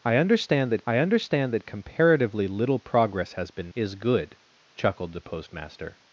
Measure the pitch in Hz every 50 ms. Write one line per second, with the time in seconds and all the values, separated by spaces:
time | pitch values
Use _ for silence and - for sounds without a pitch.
0 | _ 120 117 127 170 190 233 220 - - 156 139 135 123 113 104 _ 120 117 120
1 | 156 190 226 226 - - - 143 135 127 113 107 - - - 104 - - - -
2 | 165 165 165 143 123 107 104 107 98 92 98 101 117 127 135 120 _ - - 120
3 | 113 104 98 95 87 - - 92 90 82 _ - 85 85 - 120 110 98 98 98
4 | - 120 127 98 76 - - _ _ _ _ _ _ _ _ - - 104 95 -
5 | 90 85 82 87 _ - - 80 80 - - 82 76 76 - - 80 82 - _
6 | _ _